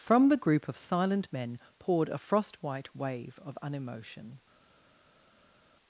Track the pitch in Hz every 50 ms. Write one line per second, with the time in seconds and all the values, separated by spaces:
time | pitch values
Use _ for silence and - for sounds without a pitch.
0 | - - 226 247 269 277 294 - - 165 151 147 - - 131 - - - 185 175
1 | 185 190 196 202 185 - - 131 123 117 120 120 - - _ _ - - 180 165
2 | 160 143 147 135 - - 202 208 202 - - _ - 147 135 135 139 - _ 135
3 | 139 135 131 120 123 139 - - - 147 131 - - 143 143 139 135 123 120 113
4 | 110 - - - - 113 131 135 _ _ _ _ _ _ _ _ _ _ _ _
5 | _ _ _ _ _ _ _ _ _ _ _ _ _ _ _ _ _